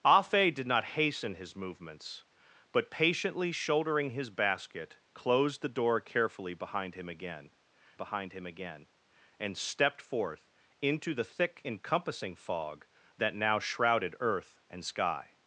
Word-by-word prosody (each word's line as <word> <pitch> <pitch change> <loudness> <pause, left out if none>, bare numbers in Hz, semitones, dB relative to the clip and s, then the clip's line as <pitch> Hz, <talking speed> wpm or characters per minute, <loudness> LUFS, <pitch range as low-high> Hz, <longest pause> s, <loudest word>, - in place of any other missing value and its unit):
Ah 195 - +10
Fe 195 -1 +6
did 135 -5 -4
not 125 -3 +4
hasten 145 -4 0
his 90 -1 -13
movements, 90 -5 -10 0.5
but - - +2
patiently 175 +2 +2
shouldering 150 -3 +1
his 130 -1 -5
basket, 95 - -1 0.2
closed 140 +3 +2
the 150 - -2
door 115 -2 +2
carefully 100 -6 -1
behind 95 0 -5
him 90 -1 -10
again 85 -3 -10 0.4
behind 100 -3 -6
him 95 -1 -11
again, 85 -2 -11 0.5
and - - -5
stepped - - +2
forth - - -4 0.3
into 150 +3 +1
the - - -2
thick 175 -1 -1
encompassing 115 -7 -2
fog 75 -2 -6 0.3
that - - +2
now 105 +1 +3
shrouded 115 +1 +2
earth - - -1
and 90 -1 -12
sky. - - -2
115 Hz, 140 wpm, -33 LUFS, 90-150 Hz, 0.5 s, Ah